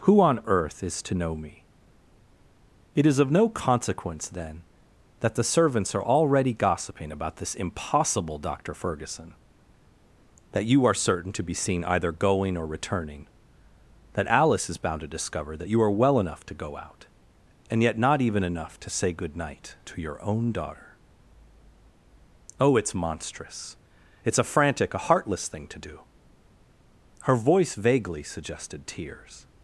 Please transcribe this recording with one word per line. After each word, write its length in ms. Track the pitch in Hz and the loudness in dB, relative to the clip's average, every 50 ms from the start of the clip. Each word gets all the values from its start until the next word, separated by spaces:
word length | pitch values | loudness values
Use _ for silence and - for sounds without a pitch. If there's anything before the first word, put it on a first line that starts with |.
Who 180 | - - 208 208 | 6 8 8 8
on 220 | 190 156 127 107 - | 8 6 4 2 2
earth 340 | 113 98 90 80 76 - - | 2 2 2 2 0 -6 -6
is 220 | 95 87 - - - | -6 -6 -6 -8 -6
to 120 | - - | -4 -2
know 200 | 90 85 82 80 | -2 -2 -2 -4
me?' 320 | 78 78 76 - - _ _ _ _ _ _ _ _ _ _ _ _ _ _ _ _ _ _ _ _ _ _ _ _ _ _ _ | -6 -10 -12 -16 -20 _ _ _ _ _ _ _ _ _ _ _ _ _ _ _ _ _ _ _ _ _ _ _ _ _ _ _
'It 100 | 151 143 | 4 4
is 140 | 156 135 135 | 6 6 6
of 100 | 143 131 | 4 4
no 200 | 151 185 226 226 | 6 4 4 4
consequence, 800 | - - - 131 123 117 - - 95 - - 87 78 78 - - | 0 -2 2 2 2 2 2 -2 -6 -4 -6 -8 -8 -8 -12 -10
then, 340 | - 92 80 78 78 80 - _ _ _ _ _ _ _ _ _ _ _ | -10 -10 -10 -10 -12 -14 -16 _ _ _ _ _ _ _ _ _ _ _
that 160 | - 113 - | -4 -2 0
the 80 | - 117 | 0 -2
servants 500 | - - 170 165 151 127 113 95 - - | 2 4 4 4 4 2 0 -2 0 -2
are 100 | 98 95 | -2 2
already 520 | 113 127 151 165 143 139 135 131 131 113 | 4 4 4 4 4 4 4 4 2 0
gossiping 560 | - 104 98 85 - - - - - 85 76 | 2 2 2 2 0 -4 -12 -12 -12 -10 -10
about 240 | 73 76 82 80 - | -8 -6 -6 -6 -6
this 180 | - 101 - - | -6 -10 -8 -6
impossible 880 | - 98 87 - - - - - 147 143 - - 110 87 78 76 73 | -4 -6 -6 -6 -8 -4 0 2 2 2 2 -2 -2 -2 -4 -6 -6
Doctor 340 | 73 85 69 - - - 73 | -6 -6 -6 -6 -8 -10 -10
Ferguson; 600 | - - 95 80 73 67 - - - 80 82 82 _ _ _ _ _ _ _ _ _ _ _ _ _ _ _ _ _ _ _ _ - _ _ - | -6 -6 -6 -6 -6 -10 -12 -12 -14 -16 -20 -20 _ _ _ _ _ _ _ _ _ _ _ _ _ _ _ _ _ _ _ _ -20 _ _ -6
that 120 | 101 107 | -4 0
you 200 | 113 131 143 123 | 4 4 6 6
are 100 | 113 98 | 4 4
certain 360 | - - - 92 87 85 92 - | 2 2 0 0 0 -2 -8 -6
to 100 | - 90 | -6 -6
be 100 | 85 87 | -6 -6
seen 300 | - - - 92 87 82 | -4 -2 -2 -2 -2 0
either 280 | 90 90 90 87 85 | 0 0 2 0 -2
going 460 | 78 82 104 98 98 95 98 95 90 | -2 0 2 2 4 4 2 0 -2
or 80 | 85 80 | -2 -4
returning; 640 | 78 80 78 - - 104 92 80 76 73 71 76 - _ _ _ _ _ - - - - - _ _ - - - - - | -6 -8 -8 -6 -4 -4 -4 -4 -6 -12 -14 -18 -20 _ _ _ _ _ -20 -20 -20 -20 -20 _ _ -20 -20 -20 -8 -4
that 120 | 104 98 | -4 0
Alice 460 | 92 113 131 156 160 113 92 - - | 2 4 4 6 4 2 2 0 -6
is 80 | 85 - | -8 -6
bound 220 | - 87 80 76 | -4 -4 -4 -4
to 60 | 80 | -6
discover 480 | 71 78 80 - - - 80 76 73 78 | -8 -8 -10 -10 -8 -8 -8 -8 -8 -10
that 140 | 78 82 | -10 -4
you 140 | 95 110 113 | 0 2 2
are 100 | 110 104 | 4 2
well 260 | 101 101 123 139 143 | 4 4 4 4 4
enough 280 | 123 95 80 76 - - | 2 0 -2 -6 -10 -14
to 160 | - - 71 | -16 -14 -12
go 160 | 80 76 71 | -12 -12 -12
out, 300 | - - - - _ - _ _ _ _ _ _ _ _ _ _ _ _ - | -12 -16 -18 -20 _ -20 _ _ _ _ _ _ _ _ _ _ _ _ -2
and 120 | 117 113 | 0 2
yet 160 | 113 117 110 | 2 2 2
not 240 | 110 113 135 147 143 | 2 2 4 4 4
even 200 | 127 117 104 101 | 2 2 2 0
enough 380 | 95 87 87 82 78 - - - | 0 0 -2 -6 -8 -10 -14 -16
to 100 | - - | -14 -10
say 220 | - - - 92 | -4 -2 -2 -2
good 240 | 87 - 92 78 73 | -2 -2 -8 -8 -6
night 400 | 87 82 76 71 - - - - _ - | -8 -8 -8 -10 -16 -18 -20 -20 _ -20
to 160 | - - 90 | -14 -10 -8
your 240 | 82 76 73 - - | -8 -8 -10 -8 -4
own 300 | 104 107 113 117 120 107 | -2 -2 0 0 -2 -2
daughter, 440 | 90 78 73 80 - - - - _ _ _ _ _ _ _ - - - - _ - - - _ _ _ - _ _ _ _ - _ - _ _ _ _ - - | -4 -6 -8 -10 -16 -20 -20 -20 _ _ _ _ _ _ _ -20 -20 -20 -20 _ -20 -20 -20 _ _ _ -20 _ _ _ _ -20 _ -20 _ _ _ _ -20 -2
oh, 200 | - 139 143 135 | 2 2 4 4
it's 160 | 113 - - - | 4 2 0 -4
monstrous, 840 | 95 87 82 78 - - - - - - - - - - - - - _ _ _ - _ _ _ _ - | -4 -4 -4 -4 -6 -10 -14 -12 -14 -16 -16 -14 -16 -16 -16 -18 -20 _ _ _ -20 _ _ _ _ -4
it's 140 | 120 - | 0 0
a 60 | - 113 | 0 0
frantic, 500 | - - 151 147 143 127 - 104 - - | 2 2 4 4 4 2 0 -2 -2 -2
a 160 | 92 - - | -8 -6 -4
heartless 400 | 165 180 - - 95 - - - | -6 -6 -4 -4 -6 -4 -6 -10
thing 180 | - 82 71 | -12 -14 -14
to 100 | - - | -14 -16
do!' 280 | - - - 90 - - _ _ _ _ - - _ _ _ _ _ _ _ _ _ _ _ _ _ _ _ _ _ - | -16 -16 -16 -18 -20 -20 _ _ _ _ -20 -20 _ _ _ _ _ _ _ _ _ _ _ _ _ _ _ _ _ 2
Her 120 | - 131 | 2 2
voice 400 | 120 107 135 170 196 175 - - | 4 6 4 6 6 4 2 -2
vaguely 480 | 104 98 117 131 131 98 95 82 76 73 | 0 2 4 4 4 0 -4 -8 -8 -10
suggested 640 | - - - 78 - 85 - - - - 73 69 | -12 -12 -12 -10 -10 -12 -12 -12 -14 -14 -14 -14
tears. 580 | - - - 82 69 - - - - - - - _ _ _ | -14 -12 -10 -10 -10 -12 -16 -20 -20 -20 -20 -20 _ _ _